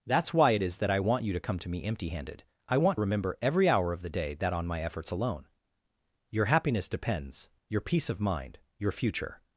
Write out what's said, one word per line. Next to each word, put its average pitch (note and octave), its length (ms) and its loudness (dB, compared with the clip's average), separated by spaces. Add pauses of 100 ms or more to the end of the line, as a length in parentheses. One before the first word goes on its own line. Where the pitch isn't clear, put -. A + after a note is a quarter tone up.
"That's C#3 280 0
why D3+ 180 6
it G#2 120 2
is F2+ 140 -2
that G2 140 2
I G2 80 4
want A2 240 2
you G#2 100 0
to E2+ 60 0
come F#2 200 -2
to F2 100 -8
me F2 140 -4
empty G2+ 260 -4
handed. D#2 380 -8 (240)
I B2+ 80 2
want E3 220 2
remember G2+ 420 0
every F3 280 2
hour F#2 240 4
of F2 100 -4
the F2 80 -6
day D2+ 260 -2
that F2 180 0
on E2+ 120 -2
my E2+ 160 -4
efforts E2 300 -6
alone F2+ 340 -2 (840)
your G#2+ 160 2
happiness B2 420 2
depends D#2 640 -4 (180)
your G#2+ 120 0
peace - 300 0
of A#2+ 100 -4
mind, D#2+ 400 -2 (180)
your G2+ 140 0
future." - 500 -4 (160)